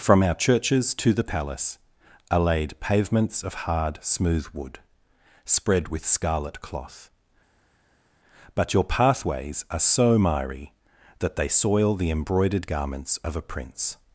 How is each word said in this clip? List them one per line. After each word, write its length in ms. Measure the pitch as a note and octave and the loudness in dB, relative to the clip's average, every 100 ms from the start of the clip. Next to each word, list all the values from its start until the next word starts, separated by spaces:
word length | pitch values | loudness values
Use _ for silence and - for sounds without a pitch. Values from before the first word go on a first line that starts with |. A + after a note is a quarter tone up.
From 220 | - G2 | 6 6
our 100 | F#2+ | 6
churches 600 | E2 - A#2+ - C3 A#2+ | 2 2 2 2 0 0
to 180 | - A#2 | 0 2
the 100 | G#2 | 2
palace 540 | A2 E2 C#2+ C#2 - - _ _ _ - _ | 0 -4 -4 -6 -10 -12 _ _ _ -20 _
are 80 | F2 | 2
laid 400 | E2+ D#2+ D#2 - | 2 2 -2 -8
pavements 640 | - G#2 G2+ A2+ A2 - | 0 0 2 0 0 -4
of 260 | F#2 - - | -10 -8 -4
hard 300 | E2 D#2 D2+ | -2 -2 -6
smooth 460 | - - F2 E2 - | -8 -2 0 0 -2
wood, 260 | D2+ C2+ - _ _ _ _ _ _ | -10 -12 -14 _ _ _ _ _ _
spread 460 | - - - F#2 E2 | -4 -2 2 2 0
with 160 | D#2+ | -6
scarlet 560 | - - E2 D#2+ D2 - | -4 -2 0 -2 -4 -12
cloth, 500 | - C2+ B1+ - - _ _ _ _ _ _ _ _ _ _ _ _ - - | -10 -10 -10 -20 -20 _ _ _ _ _ _ _ _ _ _ _ _ -20 -8
but 200 | - F2 | -2 2
your 100 | G2+ | 2
pathways 800 | F2+ - B2+ B2+ F2 C2+ C#2+ D2 - | 2 4 4 2 -2 -4 -6 -10 -8
are 80 | E2 | -4
so 400 | - - A#2+ A2+ | 0 4 4 6
miry 560 | F#2 D2 C2 C2+ D2 _ _ _ - _ | 4 2 -4 -8 -14 _ _ _ -20 _
that 160 | F2+ | -4
they 140 | - D2+ | -2 -2
soil 460 | - A2 G#2 G#2+ | 0 2 4 2
the 160 | G2 E2+ | 2 0
embroidered 560 | D#2 C#2+ F#2 F#2+ F#2+ - | 0 0 2 2 0 -2
garments 500 | D2+ C#2+ C2+ C2+ - | -4 -4 -6 -8 -6
of 140 | E2 D#2 | -4 -6
a 40 | |
Prince." 540 | - - B1+ - - - _ | -6 -10 -10 -10 -10 -10 _